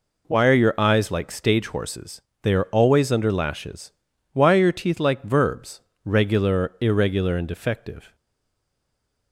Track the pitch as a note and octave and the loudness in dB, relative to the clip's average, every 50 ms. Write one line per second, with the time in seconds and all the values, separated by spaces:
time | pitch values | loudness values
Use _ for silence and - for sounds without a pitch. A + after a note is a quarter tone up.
0 | _ _ _ _ _ _ - A2+ A#2 C3 C3+ B2+ A2+ A2 - - G#2+ G#2+ G#2+ A2 | _ _ _ _ _ _ 0 2 4 4 4 4 4 2 2 2 2 2 2 2
1 | G#2 - F#2 E2+ C#2+ - - - - A#2 A2 A2+ G#2+ - - C#2 A1+ - - - | 0 -2 -6 -6 -6 -8 -14 -4 -2 0 0 0 -2 -6 -10 -10 -10 -10 -14 -16
2 | - - - - _ _ _ _ - G#2+ G2 F#2 - - - A2 A#2 B2+ C#3 C#3+ | -16 -18 -20 -20 _ _ _ _ -2 0 0 0 -2 0 2 2 4 4 4 2
3 | C#3 B2+ B2+ A2+ G#2+ A2 G2 F2+ D#2+ D2+ C#2+ - - C#2+ - - - - _ _ | 2 0 -2 -2 0 -2 -2 -2 -4 -4 -6 -10 -14 -16 -16 -16 -20 -20 _ _
4 | _ _ _ _ _ _ _ C3+ C#3 D#3+ F#3+ F#3+ F#3 F3+ F3 - - F3+ E3 - | _ _ _ _ _ _ _ 2 2 4 4 4 2 0 -2 -2 -4 -6 -4 0
5 | D3+ C#3 C3+ C3 - G2+ B2+ D3 C3+ D#2+ - - - - - _ _ _ _ _ | -2 -2 -2 -2 -4 -2 0 0 0 0 -2 -8 -16 -20 -20 _ _ _ _ _
6 | _ G#2 G2 G#2+ G#2+ G2+ A2 G#2 G2 G2 F#2+ F#2 F#2 F2+ _ _ A#2+ A2+ G#2 G2+ | _ 0 0 2 2 2 0 0 2 2 0 0 -2 -4 _ _ -2 0 2 2
7 | G2+ G2 F#2 G2 F#2 F#2 F2 F2 E2+ E2 E2+ - - B2 A2+ - _ - D2 - | 0 0 0 -2 -2 0 -2 -2 -4 -6 -10 -6 -6 -6 -6 -6 _ -16 -16 -16
8 | - - _ _ _ _ _ _ _ _ _ _ _ _ _ _ _ _ _ _ | -20 -20 _ _ _ _ _ _ _ _ _ _ _ _ _ _ _ _ _ _
9 | _ _ _ _ _ _ | _ _ _ _ _ _